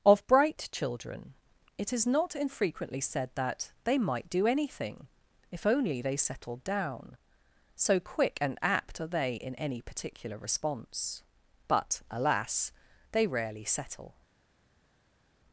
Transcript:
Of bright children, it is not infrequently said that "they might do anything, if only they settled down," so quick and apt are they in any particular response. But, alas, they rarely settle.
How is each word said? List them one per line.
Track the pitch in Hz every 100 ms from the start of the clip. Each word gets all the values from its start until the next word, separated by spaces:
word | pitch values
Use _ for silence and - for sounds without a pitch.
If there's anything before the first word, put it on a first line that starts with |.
Of | 202 202
bright | - 262 302 - -
children, | - 135 120 - - 135 - _ _ _ -
it | 202
is | 247 240
not | 277 349
infrequently | 294 285 - 185 - 160 135
said | - 147 131
that | - 127 - - _
"they | - 277
might | 185 120 -
do | 180 214
anything, | 269 294 - 107 - - _ _ _ _
if | 175 202
only | 277 226 127
they | 135 139
settled | - - - 120
down," | 185 202 165 127 - - _ _ _ _ _
so | - - 190
quick | - - 262 -
and | 143 -
apt | 180 196 - -
are |
they | 165 170 131
in | 117 131
any | 127 147 123
particular | - - - - 107 107
response. | 110 - 151 127 - - - - _ _ _ _ -
But, | 127 - - -
alas, | 117 143 107 113 - - - - - -
they | 220 214
rarely | 123 110 107
settle. | 107 - 135 - - - _ _ _ _ _ _ _ _ _ _ _ _ _